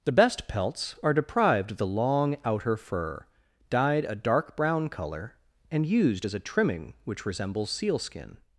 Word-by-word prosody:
The - - +1
best - - +5
pelts - - -3
are 150 - +4
deprived 150 - +3
of 105 - -9
the 100 - 0
long 135 +9 +1
outer 110 0 0
fur, 85 -6 -6 0.4
dyed 145 +4 +3
a 110 - -5
dark 120 +8 0
brown 155 0 +1
color 80 - -8 0.3
and 155 -1 +1
used 155 - +3
as 105 -1 -3
a 105 - -3
trimming 145 - -1
which - - -7
resembles 105 +2 -3
sealskin. - - -3
115 Hz, 160 wpm, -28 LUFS, 100-150 Hz, 0.4 s, best